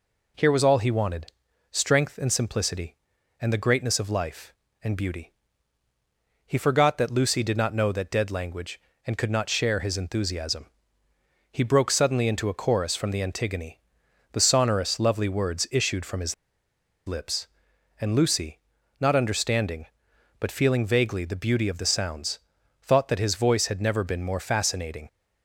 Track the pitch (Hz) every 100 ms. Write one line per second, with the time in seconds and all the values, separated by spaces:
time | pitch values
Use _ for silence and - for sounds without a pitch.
0 | _ _ _ - 151 139 135 135 117 110
1 | 101 87 85 _ _ _ _ - - 143
2 | 147 - 131 - 113 110 - 90 85 _
3 | _ _ _ _ 117 113 120 123 123 -
4 | 104 101 82 - - _ _ _ 110 98
5 | 98 87 80 _ _ _ _ _ _ _
6 | _ _ _ _ _ 135 147 135 147 -
7 | 120 120 131 - 113 110 110 110 107 98
8 | 92 110 101 95 90 90 82 - _ _
9 | - 113 110 110 104 - 117 104 95 95
10 | 90 110 95 87 80 80 78 _ _ _
11 | _ _ _ _ _ - 120 139 131 -
12 | 139 131 117 110 107 95 - 107 87 -
13 | 104 98 95 - 110 92 80 - _ _
14 | _ _ _ 113 - 131 123 101 90 -
15 | 113 107 101 98 95 85 - 135 - 95
16 | - 95 87 - _ _ _ _ _ _
17 | - 85 - - - _ _ _ _ _
18 | 110 117 156 - 78 - _ _ _ _
19 | 135 143 117 104 - 113 98 82 78 _
20 | _ _ _ _ 107 - 135 127 107 120
21 | 117 98 87 92 113 120 104 87 92 -
22 | 92 78 73 - _ _ _ _ - 135
23 | - 107 107 95 120 113 - 95 107 110
24 | 90 90 90 92 - 113 - 92 82 78
25 | 78 _ _ _